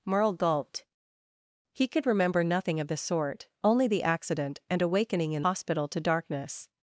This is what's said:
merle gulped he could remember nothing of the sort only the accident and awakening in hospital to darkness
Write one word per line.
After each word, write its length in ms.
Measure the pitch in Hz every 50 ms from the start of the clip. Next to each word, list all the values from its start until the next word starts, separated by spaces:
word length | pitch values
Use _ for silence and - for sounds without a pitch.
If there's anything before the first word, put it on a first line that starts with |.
| _
merle 300 | 190 190 202 214 214 185
gulped 520 | 165 180 165 156 147 127 _ - - _ _ _ _ _ _ _ _ _ _ _ _ _ _ _ _ _ _ _
he 140 | - 262
could 180 | 247 - 320 -
remember 380 | 262 220 196 180 180 175 175 170
nothing 360 | 170 175 185 - - 160 156
of 80 | 147
the 100 | 147 156
sort 500 | 151 - - 175 165 151 143 - - - _ _ _ -
only 240 | 208 233 247 262
the 160 | 233 208 180 -
accident 560 | 165 165 165 - - 170 156 143 139 143 - _ _
and 120 | 180 180
awakening 520 | 180 170 175 196 226 - - 175 165 156 156
in 100 | 147
hospital 440 | 147 180 190 - - - 160 156 147 147
to 120 | - -
darkness 680 | 160 175 160 165 - _ 160 139 139 139 - - - _ _ _ _